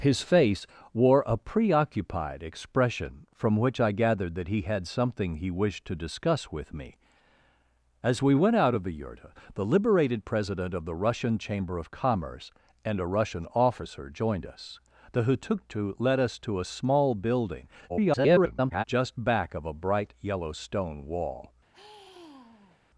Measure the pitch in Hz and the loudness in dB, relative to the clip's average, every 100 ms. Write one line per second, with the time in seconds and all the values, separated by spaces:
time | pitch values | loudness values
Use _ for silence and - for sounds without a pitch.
0 | 143 127 - 180 120 98 - - - 110 | 4 2 4 4 6 2 -6 -20 -8 2
1 | 127 139 - 113 - 220 220 151 151 110 | 6 6 4 -2 0 0 4 4 2 -2
2 | 90 90 76 69 82 - - 135 123 - | -4 -6 -6 -8 -12 -12 -4 2 2 0
3 | 76 67 - _ 117 107 127 - 113 104 | -8 -10 -20 _ 2 2 2 2 0 4
4 | 113 107 90 85 87 107 92 104 87 - | 2 2 -2 -4 -2 -2 0 -4 -4 0
5 | 123 - 95 78 92 90 104 - - 85 | -2 0 -4 -2 -4 0 -2 -2 -8 -6
6 | 82 - 165 160 - 76 - - 127 _ | -6 -4 -2 -2 -4 -10 -8 -12 -12 _
7 | _ _ _ _ _ _ _ _ _ _ | _ _ _ _ _ _ _ _ _ _
8 | 117 127 139 139 202 226 139 117 92 78 | -2 2 4 6 6 4 4 2 -2 -8
9 | 65 58 - - - - 101 175 226 190 | -12 -14 -20 -20 -14 -4 2 4 4 4
10 | 139 120 - 110 98 92 90 87 80 82 | 4 0 0 -2 0 -2 -2 -4 -4 -2
11 | 107 120 123 110 - 101 90 87 80 - | -2 0 -2 -2 -2 -4 -2 -6 -8 -2
12 | 131 107 71 64 - _ _ _ 110 101 | 0 0 -4 -12 -18 _ _ _ -4 -2
13 | 90 101 110 87 82 120 123 - 85 - | 0 0 0 -4 -4 2 2 0 -12 -12
14 | 71 73 113 98 - - - - _ _ | -14 -4 -2 -2 -6 -14 -18 -18 _ _
15 | - 123 117 131 - 214 _ 104 101 - | -4 0 2 0 0 -4 _ -6 -4 0
16 | 120 131 120 - - 98 90 - 127 143 | 0 2 0 -2 -4 -4 -4 -4 0 2
17 | 139 107 110 123 107 67 - - - 87 | 2 0 0 0 -2 -6 -14 -20 -6 0
18 | 196 147 - 180 175 - 131 92 107 123 | 2 4 4 4 4 0 -2 -2 -2 -2
19 | 127 - 110 113 87 85 78 78 92 104 | -2 -4 -2 0 -2 -6 -8 -6 -2 -2
20 | 101 - 98 95 80 78 - 104 87 73 | -2 -8 -6 -4 -6 -8 -6 -4 -4 -8
21 | 69 87 78 62 - _ _ _ 415 427 | -8 -6 -6 -8 -16 _ _ _ -20 -20
22 | 381 370 330 269 233 220 196 165 _ | -20 -20 -20 -20 -20 -20 -20 _ _